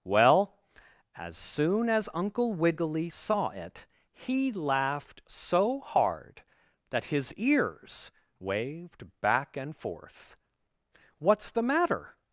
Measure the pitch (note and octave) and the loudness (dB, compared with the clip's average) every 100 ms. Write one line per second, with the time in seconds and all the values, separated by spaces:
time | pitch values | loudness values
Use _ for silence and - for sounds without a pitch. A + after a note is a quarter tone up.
0 | F2+ G#2 A#2+ E3 G3+ _ _ - - _ | 2 6 8 6 2 _ _ -20 -20 _
1 | _ - E2+ - - - D#3 G#3 A#3 A3 | _ -14 -12 -12 -8 -2 0 0 0 0
2 | - D#3+ G3 A3 A#3+ F3+ E3+ E3 E3 D#3+ | -2 -4 -4 -2 -2 2 2 2 -2 -2
3 | E3+ - - G#3 D3 F#2+ F3 - - _ | -4 -8 -2 0 0 -6 -12 -14 -20 _
4 | _ _ - C4 C4+ G#3 D3 C3+ C3+ D3 | _ _ -4 -2 -2 -2 0 2 0 -4
5 | - - _ - - F3 G#3 C4+ - - | -8 -20 _ -14 0 2 2 0 0 2
6 | G#2 D#2+ B1+ - _ _ _ _ _ A#2+ | 2 0 -12 -20 _ _ _ _ _ -6
7 | - D3 B2+ - A#3+ D4 A2 D#2 - - | -2 -4 -4 -4 0 2 0 -6 -16 -16
8 | - _ _ _ F#2+ G2+ B2 E3 F3 - | -16 _ _ _ -2 -2 -2 -8 -14 -16
9 | F2 _ G#2 A#2+ C#3+ C#3+ C3+ D#3 G#2+ E2 | -18 _ 2 2 0 -8 -8 -8 -8 -8
10 | - - - - _ _ _ _ _ _ | -14 -20 -20 -20 _ _ _ _ _ _
11 | _ _ D#3 G#3 - A#3 A#3+ D4+ F4 A2 | _ _ 2 2 0 -2 0 0 0 -2
12 | - _ _ | -6 _ _